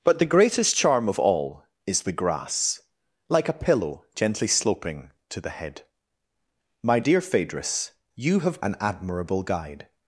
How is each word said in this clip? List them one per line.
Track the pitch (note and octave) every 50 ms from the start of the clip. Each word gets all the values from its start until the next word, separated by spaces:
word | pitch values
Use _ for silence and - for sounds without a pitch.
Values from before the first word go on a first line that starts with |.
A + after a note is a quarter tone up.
| _
But | F3 E3+
the | - F3
greatest | D3+ E3 F3+ G#3 A#3+ - - A3 - -
charm | - - D#3+ C3+ B2 A#2
of | G#2 F#2 -
all | C2+ F#2+ F#2 D#2 C#2+ C#2 C#2+ - _ _ _ _ _
is | - F#2+ -
the | - F#2+
grass, | E2+ - F#2 F2 D#2+ D2 - - - - - - - - _ _ _ _ _ _ _ _ _ _
like | E3+ D#3+ D#3
a | - D#3
pillow | - - - D#3+ A#2 F2 D2 C#2+ - _ _ _
gently | - A2+ G#2+ G#2+ - A#2+
sloping | A2 - - - A2+ F#2+ - - E2+ D#2 C#2+ C2+ C#2 _ _ _ _
to | - G2+
the | D#2+ E2
head. | - - E2 D2+ D2 - - _ _ _ _ _ _ _ _ _ _ _ _ _ _ _ _ _ _ _
My | - A#2 A#2+ A#2+
dear | - C3+ F3 F#3
Phaedrus, | F3 - - G2+ E2+ - D#2 C#2 C#2 - - - - - _ _ _ _ _
you | - A#2+ D#3+ F#3+ G3+
have | D3+ F3+ D#3+ -
an | - G#2 G2 -
admirable | G#2 G#2 G2 - F#2+ F#2 F2+ F2+ F2 E2 F#2+ F#2+
guide. | F#2 - F#2+ E2+ D#2 D2 D2 C#2+ - _ _ _ _